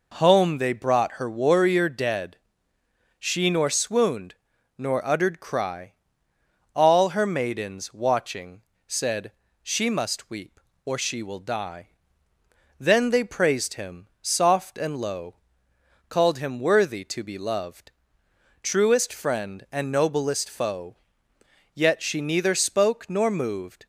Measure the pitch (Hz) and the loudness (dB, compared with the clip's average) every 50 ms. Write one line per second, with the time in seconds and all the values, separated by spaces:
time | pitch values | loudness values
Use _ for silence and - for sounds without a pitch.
0 | _ _ - - 160 175 190 196 185 170 156 131 127 127 123 110 - 131 127 120 | _ _ -4 4 6 6 8 6 6 2 0 -2 -2 -2 -2 -2 0 2 2 2
1 | 117 - - - 131 117 110 117 127 143 170 180 185 185 180 175 175 165 127 113 | 2 0 -4 -8 -8 -8 -4 -2 2 4 4 4 4 2 2 2 0 -2 -4 -4
2 | 127 120 113 101 90 90 - _ _ _ _ _ _ _ _ _ _ _ _ _ | -2 -2 -2 -2 -6 -8 -14 _ _ _ _ _ _ _ _ _ _ _ _ _
3 | _ _ _ _ - - - 175 180 180 175 165 151 143 - - - - 208 240 | _ _ _ _ -6 -6 -2 0 0 2 2 2 2 2 0 -2 -4 0 2 2
4 | 233 190 131 104 92 90 - _ _ _ _ _ _ _ _ - 127 135 131 127 | 2 2 0 -4 -10 -14 -20 _ _ _ _ _ _ _ _ -8 -4 -2 -2 -2
5 | - 135 147 160 175 190 170 _ - - - 123 104 92 87 90 92 95 _ _ | 0 0 0 0 0 -2 -2 _ -10 -4 -2 -2 -2 -2 -6 -10 -14 -18 _ _
6 | _ _ _ _ _ _ _ _ _ _ _ _ _ _ _ 139 156 160 165 175 | _ _ _ _ _ _ _ _ _ _ _ _ _ _ _ 4 6 6 8 6
7 | 190 190 160 208 214 202 180 139 123 120 117 107 104 98 98 95 95 - - 107 | 4 2 2 -2 -2 0 0 -2 -2 -2 -2 -4 -6 -8 -8 -12 -14 -16 -10 -2
8 | 120 131 127 117 - - - 98 90 90 90 104 _ _ _ _ _ _ - - | 0 2 2 2 0 -6 -12 -12 -12 -14 -18 -20 _ _ _ _ _ _ -6 -4
9 | 139 123 110 104 101 107 _ _ _ _ _ _ _ - - - 214 240 220 160 | -2 -2 -2 -2 -6 -10 _ _ _ _ _ _ _ -6 -4 -2 0 0 0 -2
10 | 120 - - - - _ 113 107 92 - _ _ _ _ _ _ _ 135 131 127 | -2 -4 -6 -10 -10 _ -12 -12 -12 -14 _ _ _ _ _ _ _ -6 -6 -4
11 | - - - 117 110 95 101 95 92 113 117 107 101 90 85 87 87 _ _ _ | -4 -6 -6 -6 -8 -8 -10 -10 -6 -6 -6 -6 -6 -8 -12 -14 -18 _ _ _
12 | _ _ _ _ _ _ _ _ _ _ _ _ _ _ _ _ 135 156 208 233 | _ _ _ _ _ _ _ _ _ _ _ _ _ _ _ _ 2 4 4 4
13 | 240 240 233 247 233 - - - 185 160 139 123 - - - - 101 92 90 87 | 4 2 0 0 0 -2 -2 0 2 2 2 0 -2 -8 -8 -10 -10 -10 -12 -16
14 | 101 _ _ _ - - - - 175 170 185 185 - - _ - 147 156 147 131 | -20 _ _ _ -6 -4 0 2 4 4 4 2 0 -10 _ -6 -6 -4 -4 -4
15 | 117 104 95 90 85 87 _ _ _ _ _ _ _ _ _ _ _ _ _ _ | -4 -4 -4 -6 -8 -12 _ _ _ _ _ _ _ _ _ _ _ _ _ _
16 | _ _ - 175 170 170 156 127 147 139 127 120 123 160 202 214 202 143 117 98 | _ _ 2 4 4 4 4 0 -6 -6 -6 -2 2 4 4 4 4 2 -2 -8
17 | 95 _ - 123 107 104 101 95 95 110 113 104 90 87 87 - _ - _ _ | -8 _ -8 -8 -8 -8 -10 -6 -4 -4 -4 -4 -4 -8 -12 -18 _ -20 _ _
18 | _ _ _ _ _ _ _ _ _ _ _ _ - - - 190 208 220 240 247 | _ _ _ _ _ _ _ _ _ _ _ _ -8 -2 2 2 4 4 4 2
19 | - - - - - 147 127 110 101 98 95 95 - _ - 143 143 135 135 139 | 2 -4 -6 -6 -2 -2 -2 -2 -4 -8 -12 -16 -16 _ -6 -6 -4 0 2 2
20 | 156 160 143 147 139 143 143 - - - - - 123 107 98 90 87 87 - _ | 2 2 2 0 -2 0 -2 -2 -6 -8 -4 -4 -2 -2 -2 -6 -10 -14 -16 _
21 | _ _ _ _ _ _ _ _ _ _ _ _ _ _ _ 139 156 160 160 - | _ _ _ _ _ _ _ _ _ _ _ _ _ _ _ 2 2 2 2 2
22 | - - - 151 147 151 160 180 175 190 185 - - - _ 196 202 214 233 - | -4 -6 -4 -4 -2 0 0 2 2 2 0 0 -2 0 _ 4 4 4 2 -2
23 | - - 180 196 220 226 208 165 131 113 104 98 92 90 - _ - | -8 -4 -2 0 0 0 0 0 -2 -2 -4 -6 -8 -10 -16 _ -20